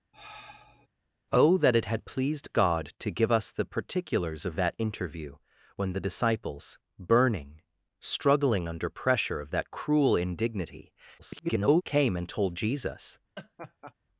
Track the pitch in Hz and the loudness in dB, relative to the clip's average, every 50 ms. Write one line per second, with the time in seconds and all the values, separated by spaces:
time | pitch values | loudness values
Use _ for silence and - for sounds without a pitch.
0 | _ _ _ - 1077 1077 - - - - - - - - _ _ _ _ _ _ | _ _ _ -20 -20 -20 -20 -18 -20 -20 -20 -20 -20 -20 _ _ _ _ _ _
1 | _ _ _ _ _ _ - 120 139 160 185 175 147 131 117 117 - 98 113 107 | _ _ _ _ _ _ 4 4 6 6 6 4 4 4 4 4 2 0 -4 -4
2 | _ - - 135 131 143 156 143 - - - 120 98 90 85 80 78 - - _ | _ -6 -4 -2 -2 -2 -2 -4 -8 -2 2 2 4 4 2 0 -2 -6 -10 _
3 | - 110 87 - 110 101 117 110 - - - - 98 - - 120 107 - - 185 | -6 -6 0 0 2 4 4 0 0 -2 -4 -4 -6 -2 -4 -6 -6 -2 -6 -6
4 | 175 - 131 101 87 82 78 78 - 92 80 90 92 87 - - 113 107 - - | -4 -2 -2 -2 0 -2 -4 -4 -6 -4 -2 0 0 0 0 -2 -4 -4 -2 -4
5 | 92 80 73 82 78 71 69 - _ _ _ _ _ _ _ - 101 95 87 95 | -6 -6 -6 -8 -10 -10 -12 -18 _ _ _ _ _ _ _ -4 -4 -2 -2 -2
6 | 87 95 - - 123 113 113 110 - 80 73 71 - - - _ _ _ _ - | -2 -2 -2 0 2 2 0 0 -2 -8 -8 -6 -12 -14 -14 _ _ _ _ -16
7 | 90 85 113 120 127 127 110 82 71 71 76 78 _ _ _ _ _ _ _ _ | 0 2 4 4 4 2 0 -2 -6 -12 -18 -20 _ _ _ _ _ _ _ _
8 | - - - - - 143 143 143 139 131 110 95 85 82 82 82 90 80 _ - | -4 -4 -4 2 2 2 4 4 4 2 2 0 0 -4 -4 -4 -4 -6 _ -4
9 | - 131 127 117 - - 87 73 73 71 90 82 71 _ - - - - 151 151 | 0 0 0 0 0 -4 -4 -6 -6 -4 -4 -4 -4 _ -10 -8 -2 2 2 4
10 | 143 127 107 87 90 90 87 80 110 117 113 101 85 - - 73 58 _ _ _ | 4 4 4 4 2 0 -2 -2 -2 -2 -2 -4 -6 -6 -8 -18 -18 _ _ _
11 | - - - _ - - - - - 165 117 104 101 120 151 175 - - - 147 | -20 -20 -20 _ -14 -14 -14 -6 -4 -2 0 2 4 4 4 4 2 2 2 2
12 | 143 120 92 87 87 - - 107 101 92 85 - 110 110 135 139 - 82 65 - | 2 2 0 -2 -4 -4 -2 0 0 0 0 -2 -2 -2 -2 -2 -4 -6 -6 -6
13 | - - - _ _ _ _ - - _ _ - 165 - _ _ - 147 _ _ | -8 -8 -8 _ _ _ _ -18 -18 _ _ -18 -18 -18 _ _ -20 -20 _ _
14 | _ _ _ | _ _ _